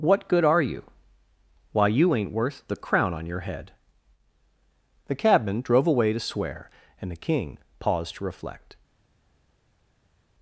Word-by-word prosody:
What 195 +6 +3
good 175 -1 +3
are 155 +2 +5
you? 130 - -6 0.9
Why 105 -1 +4
you 155 - +4
ain't 105 -4 -3
worth 120 +6 -3
the - - -3
crown 90 - +1
on 80 0 -8
your 90 +1 -6
head." - - -9 1.3
The 140 - -3
cabman 115 - +3
drove 125 +1 +3
away 120 -10 +3
to 115 - -3
swear, - - -6 0.3
and 95 - -8
the 85 - -13
king 120 - -2 0.2
paused 85 -1 -2
to - - -11
reflect. - - -10
115 Hz, 145 wpm, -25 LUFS, 95-150 Hz, 1.3 s, are